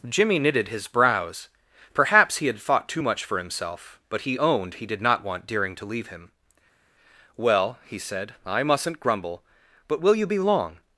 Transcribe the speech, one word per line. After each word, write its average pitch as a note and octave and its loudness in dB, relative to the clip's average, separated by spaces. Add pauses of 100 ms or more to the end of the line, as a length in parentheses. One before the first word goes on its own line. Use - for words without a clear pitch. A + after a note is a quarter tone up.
Jimmy F#3+ 2
knitted C3+ 2
his G#2+ -8
brows. G#2+ 0 (440)
Perhaps G3 4
he D3+ -2
had A2 -2
fought - 0
too D#3+ -6
much A2+ -2
for G2 -4
himself, F2 -8 (100)
but A2 -4
he C3 -4
owned A#2+ 0
he A#2 -10
did G2+ -6
not A#2 2
want F#2 -6
Deering G2+ -2
to - -12
leave A2+ -8
him. E2+ -16 (1040)
"Well," A2+ 2
he G#2+ -10
said, G2 -8 (120)
"I G#2 0
mustn't D3+ 0
grumble. F2+ -2 (460)
But D#3 -2
will F#3+ 4
you G#3+ 0
be G3+ -2
long?" E3+ 0 (200)